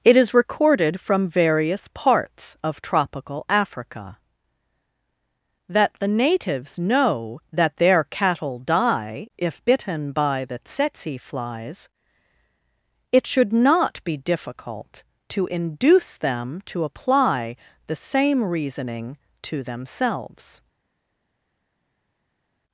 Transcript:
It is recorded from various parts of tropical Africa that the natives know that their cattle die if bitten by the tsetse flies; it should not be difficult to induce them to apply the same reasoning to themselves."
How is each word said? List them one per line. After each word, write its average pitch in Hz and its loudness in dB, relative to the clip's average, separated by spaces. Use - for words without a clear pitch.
It 240 8
is 247 4
recorded 233 2
from 196 0
various 160 0
parts - 0
of 156 -6
tropical 143 -4
Africa 120 -4
that 196 2
the 202 -2
natives 208 0
know 170 0
that 160 0
their 175 4
cattle 165 -2
die 147 -2
if - -6
bitten 160 0
by 139 0
the 127 -8
tsetse 170 -4
flies; 120 -8
it 254 4
should 220 2
not 277 2
be 160 -4
difficult 123 -6
to 190 -2
induce 175 2
them 131 -4
to 170 -4
apply 151 0
the 156 -4
same 269 0
reasoning 139 -4
to 147 -6
themselves." 127 -6